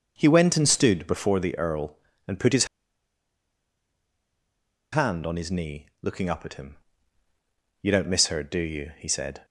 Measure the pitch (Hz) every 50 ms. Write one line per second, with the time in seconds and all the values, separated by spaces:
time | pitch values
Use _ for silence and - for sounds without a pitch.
0 | _ _ _ - - 151 147 170 170 175 - 160 151 139 - - 151 120 98 82
1 | - - 90 - - 104 98 95 87 87 - - 85 82 78 76 76 76 - _
2 | _ _ _ _ _ - 98 87 - 123 131 123 - - _ _ _ _ _ _
3 | _ _ _ _ _ _ _ _ _ _ _ _ _ _ _ _ _ _ _ _
4 | _ _ _ _ _ _ _ _ _ _ _ _ _ _ _ _ _ _ - 156
5 | 143 120 90 85 78 82 85 85 82 87 95 87 82 76 73 73 - _ _ _
6 | - 98 - - 98 87 82 - - 80 - - 67 71 73 - _ _ _ _
7 | _ _ _ _ _ _ _ _ _ _ _ _ _ _ _ _ - 101 98 98
8 | 90 90 92 87 - - 87 78 71 71 - 90 85 80 78 73 71 80 - -
9 | - 76 - - 67 69 67 - - _